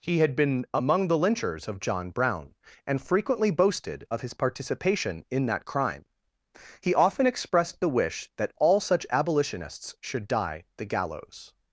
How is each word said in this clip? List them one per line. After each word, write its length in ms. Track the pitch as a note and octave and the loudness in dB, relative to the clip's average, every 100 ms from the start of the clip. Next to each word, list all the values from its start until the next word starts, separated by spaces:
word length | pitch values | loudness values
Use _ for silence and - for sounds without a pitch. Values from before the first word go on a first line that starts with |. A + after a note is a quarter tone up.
He 140 | - E3+ | 0 2
had 180 | D#3 | 2
been 300 | C3 C#3+ B2+ B2+ | 4 2 2 0
among 360 | C3 B2+ F3 F#3 | -2 2 2 2
the 80 | E3 | 2
lynchers 500 | F3+ A3+ G2 D#2+ - | 2 0 -2 -4 -8
of 120 | G2 | -6
John 300 | - F#2+ F2+ | -4 -4 -4
Brown 460 | G2+ B2+ F2+ D2 _ - - - | 0 0 0 -8 _ -20 -14 -4
and 120 | C#3 | -4
frequently 520 | - F#3 G#3 A#3+ G#3+ | 2 0 2 0 2
boasted 560 | D#3+ G3 - - C#2+ - | 4 2 2 -8 -10 -6
of 120 | A#2 | -6
his 120 | A#2+ | -6
participation 920 | - C3 - - B2+ F#3 G3+ G#2 E2 - | -2 -2 -2 -6 -2 0 0 -2 -6 -4
in 180 | C3 B2+ | -2 0
that 180 | G2+ | -2
crime. 400 | - C#3 B2+ C#2+ _ _ _ _ _ - - - | -2 -2 -2 -4 _ _ _ _ _ -20 -20 -6
He 140 | F3+ | 0
often 320 | D#3 F3+ - B3+ | 4 4 4 0
expressed 540 | B3 - F3 F3 - | 0 0 2 2 -2
the 80 | F3 | 0
wish 420 | B2 E2 - - - | 2 0 -4 -12 -6
that 160 | G#2+ _ | -6 _
all 200 | D#3 G3 | 4 4
such 260 | - F3 - | 2 0 2
abolitionists 880 | C3 D3 D3+ C#3+ F#2 D2+ - - - | 0 2 0 0 -4 -10 -12 -16 -14
should 280 | - B2 G2+ | -8 -6 -2
die 380 | A#2 F2 D#2 - - | 0 0 -6 -14 -12
the 80 | |
gallows. 680 | G#2 G#2+ F2 D#2 - - - _ _ | -4 -2 -2 -6 -12 -20 -20 _ _